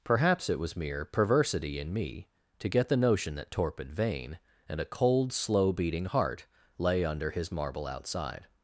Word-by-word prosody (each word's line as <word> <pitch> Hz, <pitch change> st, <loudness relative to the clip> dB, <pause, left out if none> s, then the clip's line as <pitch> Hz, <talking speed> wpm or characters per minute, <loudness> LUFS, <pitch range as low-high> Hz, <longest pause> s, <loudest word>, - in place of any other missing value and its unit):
Perhaps 180 Hz, +9 st, +4 dB
it -, -, +1 dB
was 85 Hz, 0 st, -5 dB
mere 75 Hz, -3 st, -4 dB
perversity 70 Hz, 0 st, +2 dB
in 75 Hz, +5 st, -6 dB
me 110 Hz, -1 st, -5 dB, 0.3 s
to -, -, -3 dB
get 125 Hz, +1 st, +3 dB
the 145 Hz, -, +4 dB
notion 105 Hz, -11 st, +3 dB
that 75 Hz, -, -9 dB
torpid 65 Hz, -, -3 dB
vein, 90 Hz, -, -3 dB, 0.3 s
and -, -, -6 dB
a -, -, -2 dB
cold, 130 Hz, +1 st, +3 dB
slow 100 Hz, -3 st, +3 dB
beating 85 Hz, -1 st, -2 dB
heart, 95 Hz, -, 0 dB, 0.3 s
lay 90 Hz, 0 st, +2 dB
under 75 Hz, -1 st, -2 dB
his 85 Hz, -1 st, -4 dB
marble 75 Hz, 0 st, -4 dB
outside. 65 Hz, -2 st, -6 dB
90 Hz, 175 wpm, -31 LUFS, 75-115 Hz, 0.3 s, Perhaps